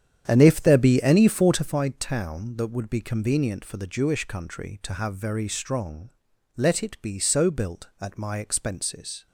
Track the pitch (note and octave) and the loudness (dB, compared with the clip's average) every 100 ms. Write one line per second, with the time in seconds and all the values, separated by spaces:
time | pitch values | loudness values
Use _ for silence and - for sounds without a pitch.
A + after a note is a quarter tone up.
0 | _ _ - A#2+ D#3 - F3 C3+ B2+ B2 | _ _ 2 8 8 8 4 6 6 4
1 | B2+ F3+ A3 - F#3 D#3+ C#3+ D3 C#3 - | 4 6 6 6 2 2 -2 -2 -2 -4
2 | - B2+ F2 D#2+ A2+ A#2 A2+ A#2+ A2 A#2 | -6 -4 -4 -8 -8 -6 -4 -4 -4 -6
3 | - A2 A2 D3 C3 G2 - G2+ F#2+ A#2+ | -2 -2 0 0 0 -4 -10 -12 -8 -2
4 | C#3+ D3+ - G2 E2+ - F#2 G2+ - G2 | -2 -2 -6 -8 -10 -12 -12 -12 -10 -6
5 | A2 F#2+ G#2+ A2 G#2 - - C3 F2+ D#2 | -6 -6 -6 -4 -4 -8 -6 -6 -6 -12
6 | G#2 _ _ _ _ - D3 - A3 - | -16 _ _ _ _ -2 0 0 -6 -8
7 | A2 G2 - C#3+ F3+ C3+ F#2+ F2 - _ | -10 -4 0 2 2 0 -6 -8 -18 _
8 | G2+ - G#2 G#2 G#2+ - A2+ F#2 - - | -12 -8 -8 -8 -4 -4 -4 -6 -8 -10
9 | - - _ | -14 -16 _